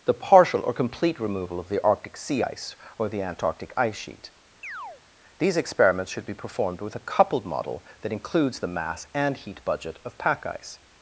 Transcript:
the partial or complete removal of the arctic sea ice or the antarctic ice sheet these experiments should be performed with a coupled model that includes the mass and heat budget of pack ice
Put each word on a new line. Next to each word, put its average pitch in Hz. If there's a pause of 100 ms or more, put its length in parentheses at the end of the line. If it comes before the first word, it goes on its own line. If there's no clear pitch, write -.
the 123
partial -
or 120
complete 143
removal 95
of 90
the 98
arctic 101
sea 131
ice - (200)
or 107
the 104
antarctic 90
ice 113
sheet - (1080)
these 180
experiments 92
should -
be 101
performed 95
with 107
a 117
coupled 135
model 65 (160)
that 104
includes 135
the 87
mass 82
and 143
heat -
budget 82
of -
pack -
ice - (220)